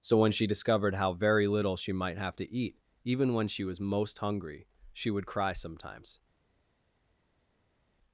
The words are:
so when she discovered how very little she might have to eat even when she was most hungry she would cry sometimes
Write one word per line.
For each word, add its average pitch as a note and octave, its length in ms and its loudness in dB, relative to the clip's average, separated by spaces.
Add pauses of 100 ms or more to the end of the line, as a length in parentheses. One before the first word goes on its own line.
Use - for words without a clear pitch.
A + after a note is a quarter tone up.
so - 160 4
when G#2+ 140 6
she G#2+ 160 2
discovered G2+ 480 2
how F#2+ 180 0
very G#2+ 340 4
little G2+ 300 2
she - 160 -4
might F#2 240 -2
have F#2+ 180 -4
to - 140 -8
eat A#2 260 -4 (280)
even B2+ 300 0
when A2 140 0
she G2+ 160 -4
was F#2 160 -4
most G2+ 400 -2
hungry F#2+ 460 -4 (280)
she - 160 -4
would G2 160 -2
cry F#2+ 280 -2
sometimes - 680 -12 (1900)